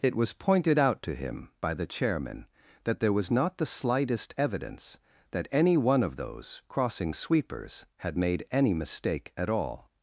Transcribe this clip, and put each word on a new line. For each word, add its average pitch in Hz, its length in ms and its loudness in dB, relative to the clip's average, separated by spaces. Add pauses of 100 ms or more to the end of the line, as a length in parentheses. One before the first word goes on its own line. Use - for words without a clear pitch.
It 135 140 0
was 113 180 0
pointed 165 460 4
out 135 240 2
to 73 120 -4
him 62 360 -6 (100)
by 82 140 -2
the 85 100 -2
chairman 71 640 -4 (380)
that 117 160 0
there 107 120 4
was 101 160 0
not 143 300 2
the 165 80 0
slightest 123 680 -2
evidence 87 640 -4 (320)
that 87 220 -2
any 165 260 6
one 131 240 4
of 80 140 0
those 57 520 -10
crossing 120 460 -2
sweepers 64 720 -2 (120)
had 80 200 -4
made 90 340 0
any 131 220 4
mistake 80 640 -4
at 90 120 -2
all. 78 420 -4 (120)